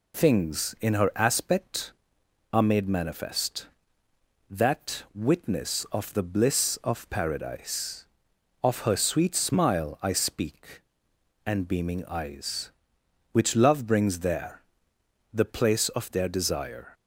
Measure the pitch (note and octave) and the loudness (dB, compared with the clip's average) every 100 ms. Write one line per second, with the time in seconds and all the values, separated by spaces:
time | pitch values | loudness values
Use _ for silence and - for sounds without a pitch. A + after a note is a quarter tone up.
0 | _ - D#3+ A2 E2 D2+ - - A2 G#2 | _ 2 4 4 2 -4 -6 -2 -2 2
1 | G2+ - A2+ - - F#3 _ - - _ | 2 4 2 2 0 -2 _ -10 -10 _
2 | _ _ _ _ _ A2+ G#2+ G#2 G2 F#2 | _ _ _ _ _ 2 4 4 2 -2
3 | E2 - - - - - - _ _ _ | -2 -6 -6 -4 -4 -8 -14 _ _ _
4 | _ _ _ _ _ G2 A#2 D3+ - - | _ _ _ _ _ 0 0 0 -6 -12
5 | - G2+ A2+ F3 - F2 - - - G#2+ | -12 -4 0 0 0 -4 -2 -6 -4 -6
6 | - G#2 F2 G2 B2 C3+ - - B2+ A#2 | -2 -4 -2 2 2 2 -2 -2 -4 -4
7 | - - E2 C#2+ B1 A#1+ - - - - | -4 -4 -2 -4 -6 -10 -8 -8 -8 -12
8 | _ _ _ _ _ _ B2+ - - F#2+ | _ _ _ _ _ _ -2 0 0 0
9 | - D#3 F3+ - - F3+ D#3 F2+ D2+ D2 | 2 2 0 0 0 2 4 2 -2 -4
10 | F#2+ F2+ - - D#2+ _ - - _ _ | -2 -2 -2 -4 -6 _ -20 -20 _ _
11 | _ _ _ _ - G2+ F2+ F2+ F2 F2+ | _ _ _ _ -4 -2 -2 -2 -2 -6
12 | - E2+ D2 C#2 - - - _ _ _ | -6 -8 -8 -10 -10 -10 -12 _ _ _
13 | _ _ _ A#2 A2 A2+ B2+ D3+ A2+ G#2+ | _ _ _ 0 2 6 6 4 2 2
14 | G#2 F2+ F2+ D#2 C#2 - _ _ _ _ | 2 0 -2 -2 -6 -14 _ _ _ _
15 | _ _ _ A2 G#2 - A2+ A2 - A#2+ | _ _ _ -2 -2 2 2 2 0 -4
16 | - F#2+ F#2 F#2 E2+ D#2 C2 A#1+ - - | -4 -2 -2 -2 -2 -4 -6 -12 -18 -20